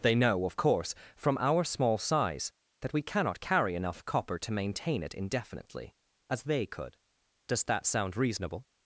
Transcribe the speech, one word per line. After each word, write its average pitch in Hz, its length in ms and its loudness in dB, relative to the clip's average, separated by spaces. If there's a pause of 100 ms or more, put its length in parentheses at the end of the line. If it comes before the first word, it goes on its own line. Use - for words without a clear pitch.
They 117 140 6
know, 110 300 4
of 90 100 -4
course, 107 400 2 (200)
from 139 240 2
our 160 240 4
small 120 340 2
size, 104 540 0 (300)
that - 120 -6
we 151 80 2
cannot 147 380 -2
carry 120 360 2
enough 90 300 -2
copper 98 340 -2
to - 120 -6
maintain 101 520 -2
it 73 100 -8
indefinitely, - 840 -8 (340)
as 123 140 -4
they 139 220 0
could. - 320 -10 (500)
Does 120 160 0
that 110 220 -2
sound 98 320 0
reasonable?" 107 480 -2 (200)